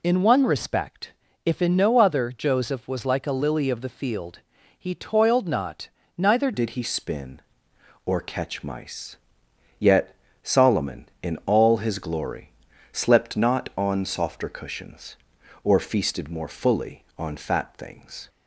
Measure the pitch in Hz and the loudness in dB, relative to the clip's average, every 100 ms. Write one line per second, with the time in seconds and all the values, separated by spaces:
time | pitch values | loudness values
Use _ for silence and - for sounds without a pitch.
0 | 175 180 196 262 254 143 - 104 73 _ | 2 2 4 4 4 0 0 -2 -2 _
1 | - _ _ _ - 160 175 180 202 247 | -20 _ _ _ -4 0 2 4 4 6
2 | 196 139 120 127 147 131 120 131 - 131 | 4 4 -2 -2 0 0 0 -6 -6 -4
3 | 131 135 147 135 147 156 139 117 123 _ | 0 0 0 0 0 0 0 -2 -6 _
4 | 131 104 87 - _ _ _ _ 180 180 | -4 -4 -6 -12 _ _ _ _ -8 -8
5 | - 214 226 247 185 120 87 - - _ | -2 2 4 2 0 -4 -4 -10 -18 _
6 | _ - 196 233 269 202 117 - 117 - | _ 0 2 2 0 -2 -4 -4 -6 -8
7 | - 73 65 65 _ _ _ _ _ _ | -6 -6 -8 -16 _ _ _ _ _ _
8 | - 90 - - 80 - - - - - | -4 -4 -4 -8 -8 -8 -10 -12 -14 -16
9 | - - _ _ _ _ _ _ 104 95 | -16 -20 _ _ _ _ _ _ 4 4
10 | - _ _ _ - - 131 98 69 57 | 2 _ _ _ 0 4 6 4 -2 -8
11 | - _ 87 82 - 107 113 113 110 101 | -18 _ -6 -4 2 4 4 2 -2 -4
12 | 87 80 67 57 - _ _ _ _ - | -6 -6 -6 -10 -16 _ _ _ _ -6
13 | - 117 - 107 120 127 - - 98 98 | 4 4 4 -2 0 0 -4 -4 -2 -2
14 | 92 - 82 - 82 - 90 - - - | -4 -4 -4 -4 -10 -10 -12 -12 -14 -18
15 | - - _ _ - - 101 95 - 107 | -20 -20 _ _ -20 -6 2 2 2 -2
16 | - - 76 82 76 - 127 104 60 - | -2 -6 -6 -8 -8 -2 0 0 -4 -12
17 | _ - 82 76 - 87 - - - - | _ -10 -8 -8 -2 -4 -4 -14 -16 -16
18 | - - - _ | -18 -18 -20 _